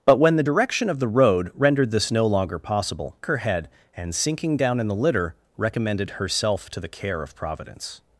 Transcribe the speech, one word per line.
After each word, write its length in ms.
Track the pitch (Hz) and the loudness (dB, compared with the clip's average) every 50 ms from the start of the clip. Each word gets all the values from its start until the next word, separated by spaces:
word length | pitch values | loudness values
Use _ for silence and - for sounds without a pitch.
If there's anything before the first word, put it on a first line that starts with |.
| _ | _
But 140 | - 135 | 6 6
when 180 | 123 156 160 165 | 8 6 4 4
the 80 | 156 | 4
direction 480 | 147 147 147 196 247 254 - - 254 202 | 2 2 2 2 0 0 -2 -4 -2 -2
of 120 | 160 135 | -2 -2
the 80 | 131 113 | -2 0
road 420 | 104 127 131 113 92 90 90 87 | 4 4 6 6 4 2 0 -4
rendered 380 | - - 139 143 143 143 135 113 | -2 2 2 4 4 4 2 2
this 180 | 110 107 - - | 0 -2 0 0
no 160 | 113 113 113 | 2 2 2
longer 320 | 110 101 98 95 87 85 | 4 2 2 0 -2 -4
possible, 600 | 82 - - 104 104 98 - 92 78 78 - - _ - | -10 -4 -2 -2 -2 -2 -4 -6 -8 -10 -10 -10 _ -6
her 120 | - 156 | -4 -4
head, 300 | 123 - 117 95 85 80 - _ _ _ _ _ | -2 -2 -2 -2 -2 -4 -8 _ _ _ _ _
and 220 | - 87 85 82 | -10 -8 -6 -4
sinking 400 | - - 151 156 151 - 160 151 | -2 -2 -2 -2 -2 -2 -2 0
down 240 | 131 135 123 123 123 | 0 0 0 0 0
in 80 | 110 | 0
the 80 | 107 101 | -2 -2
litter, 400 | 101 127 170 160 98 87 85 - _ _ _ _ | 0 0 2 2 2 0 -2 -6 _ _ _ _
recommended 540 | - 107 110 - 120 113 107 104 98 101 92 | -4 -4 -2 -2 -2 -2 -2 -2 -2 -4 -6
herself 580 | - - 101 92 - - - 107 101 92 - - | -4 -6 -4 -4 -2 -2 0 0 -2 -2 -6 -10
to 100 | - 101 | -12 -10
the 80 | 85 | -10
care 340 | - - - - 101 92 80 | -10 -12 -8 -6 -6 -4 -4
of 140 | 76 73 - | -6 -10 -10
Providence. 640 | - - 78 78 71 78 - - - - - - - _ _ _ | -10 -8 -8 -8 -8 -12 -18 -16 -14 -14 -14 -14 -18 _ _ _